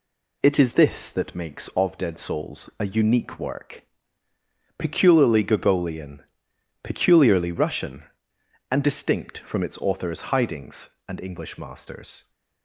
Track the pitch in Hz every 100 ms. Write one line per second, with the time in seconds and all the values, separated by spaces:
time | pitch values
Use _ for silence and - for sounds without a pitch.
0 | _ _ _ _ 143 143 127 - 156 -
1 | - - 90 90 82 - - - 95 -
2 | 87 80 - 78 - 71 - _ 101 107
3 | 107 120 - - 71 - - - _ _
4 | _ _ _ _ _ _ _ - 151 -
5 | 185 165 131 110 101 107 104 92 87 80
6 | 73 71 _ _ _ _ _ _ - -
7 | - 170 131 95 87 85 160 - 71 67
8 | - _ _ _ _ _ _ 139 143 131
9 | - 101 - - - 98 87 - 95 92
10 | 87 82 - 135 120 76 67 - - _
11 | - 90 92 87 78 - 78 62 - -
12 | - - - _ _ _